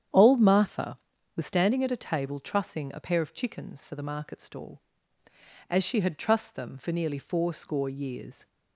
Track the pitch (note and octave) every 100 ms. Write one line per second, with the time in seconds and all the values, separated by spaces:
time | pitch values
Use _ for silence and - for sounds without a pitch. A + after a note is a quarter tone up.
0 | _ F#3+ A3+ C4 G3+ G3 G#3 - - B2
1 | _ _ _ - - F3+ F#3+ C4 C4 B3
2 | - D3+ C3+ C#3+ - G3+ F3+ D#3+ C#3 -
3 | - F3 D#3+ - E3 - - C#3 - C#3+
4 | C#3+ D3 D3+ - - C3 - C#3+ _ _
5 | _ _ _ _ - - _ F#3 F#3 A3+
6 | F3+ D3+ - A3 - - B2+ C3+ - E3+
7 | D#3+ C#3+ - E3+ E3+ D#3+ - D3 C3+ C#3
8 | C#3 B2 A#2 - - _ _